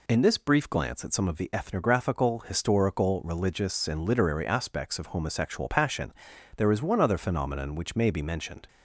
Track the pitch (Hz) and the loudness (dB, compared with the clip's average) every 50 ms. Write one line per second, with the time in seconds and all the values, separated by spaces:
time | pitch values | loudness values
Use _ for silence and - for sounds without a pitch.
0 | _ - 117 113 143 214 226 - _ - 143 147 - - - 85 69 60 58 - | _ 2 4 6 6 4 4 2 _ 2 2 2 2 0 -2 -2 -2 -2 -4 -8
1 | - - - - 101 90 78 - 92 - - 98 - - - 92 92 113 123 127 | -6 -4 -2 0 0 0 0 -2 -4 -4 -4 -6 -6 -4 -6 -2 2 2 2 2
2 | - - 127 - 131 120 117 113 - - 101 - - 117 104 101 95 98 - - | 2 -2 0 2 2 0 0 -2 -8 -6 -6 -2 2 4 4 6 4 4 2 2
3 | 98 92 95 90 - 85 85 85 95 95 87 - 101 92 - - - - 78 80 | 2 2 2 0 -2 -4 -4 0 0 -2 0 0 -4 -2 -2 -4 -4 -4 -4 -2
4 | 82 92 240 247 95 80 73 78 78 - 101 123 - - - 73 67 - - - | 0 2 4 4 4 2 2 0 0 0 -2 -2 -2 -4 -6 -6 -6 -6 -8 -8
5 | 87 - - 90 80 78 - - 82 - - - 69 - - 151 151 143 - - | -8 -6 -4 -4 -4 -2 -2 -4 -4 -4 -4 -8 -6 -2 0 0 0 0 -2 -6
6 | - - _ - - - - - - - - - 110 104 107 107 135 175 233 233 | -8 -10 _ -18 -20 -20 -20 -20 -20 -20 -4 0 2 2 4 2 2 0 2 2
7 | 165 117 98 85 - 95 87 76 69 69 69 69 69 71 73 82 85 - - 113 | 4 2 2 0 0 -2 0 0 -2 -2 -4 -6 -6 -6 -6 -6 -8 -4 -2 0
8 | 117 110 82 82 73 78 85 80 - - 82 - - - _ _ | 0 2 0 0 -4 -4 -4 -6 -6 -10 -12 -16 -18 -20 _ _